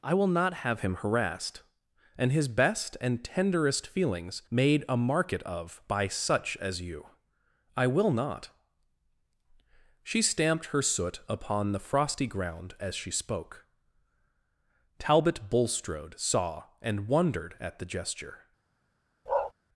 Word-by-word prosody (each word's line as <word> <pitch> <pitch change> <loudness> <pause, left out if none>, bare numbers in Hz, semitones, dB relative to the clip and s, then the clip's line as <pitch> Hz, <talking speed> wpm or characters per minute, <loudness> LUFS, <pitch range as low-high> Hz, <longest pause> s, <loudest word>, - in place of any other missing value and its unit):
I 155 - -1
will 195 +2 +5
not 180 0 +3
have 120 -8 -2
him 95 -2 -2
harassed, 105 -2 -1 0.5
and 125 +1 +2
his 150 -1 +3
best 205 - +2
and 120 -2 -1
tenderest 160 -8 +2
feelings 95 - -2
made 140 +5 +4
a 130 - +1
market 125 - +1
of 85 -1 -9
by 100 -1 +1
such 95 - +1
as 95 -2 -4
you. 90 -2 -10 0.7
I 130 -1 +4
will 195 +12 +4
not!" - - -2 1.5
She 230 - +1
stamped 160 -5 +4
her 145 -1 +1
soot 90 -10 +1
upon 105 0 -2
the 100 - -1
frosty 140 +7 +1
ground 90 -4 -7
as - - -5
she - - -5
spoke. - - -4 1.3
Talbot 155 -8 +4
Bulstrode 120 -9 0
saw - - 0 0.2
and 105 -2 -3
wondered 165 +6 +2
at - - -9
the - - -9
gesture. - - -7
125 Hz, 130 wpm, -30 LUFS, 100-160 Hz, 1.5 s, will